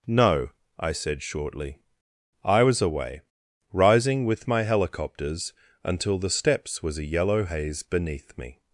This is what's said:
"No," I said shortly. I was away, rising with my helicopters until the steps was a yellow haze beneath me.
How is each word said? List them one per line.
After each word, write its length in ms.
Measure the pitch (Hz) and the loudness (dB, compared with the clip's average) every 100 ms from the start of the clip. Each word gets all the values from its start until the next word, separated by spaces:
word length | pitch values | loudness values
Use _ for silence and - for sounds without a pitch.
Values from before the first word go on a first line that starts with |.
| - | 2
"No," 420 | 113 117 76 62 _ _ - | 4 4 4 -2 _ _ -6
I 140 | 82 | -6
said 280 | 78 80 71 | -4 -4 -6
shortly. 560 | - 76 73 69 71 69 _ _ _ _ _ _ | -6 -8 -8 -8 -10 -10 _ _ _ _ _ _
I 200 | - 104 | 2 4
was 180 | 131 120 | 4 4
away, 400 | 95 76 64 67 _ _ _ _ _ | 0 -2 -6 -10 _ _ _ _ _
rising 540 | 90 98 117 131 135 | 4 6 6 4 0
with 220 | 117 110 - | 0 -2 0
my 160 | 117 | -2
helicopters 920 | 110 107 87 - 76 - 73 80 - _ _ _ | 2 2 0 -2 -8 -6 -6 -4 -8 _ _ _
until 340 | - 90 104 95 | -4 -2 0 -2
the 120 | 92 | -2
steps 520 | - 151 139 - - | 0 0 0 -4 -8
was 160 | 80 76 | -6 -6
a 80 | |
yellow 400 | 76 80 95 107 | -4 0 2 0
haze 400 | 92 82 76 76 | -2 -4 -6 -8
beneath 540 | - 90 85 71 _ - | -4 -2 -2 -6 _ -14
me. 220 | 62 - _ | -14 -16 _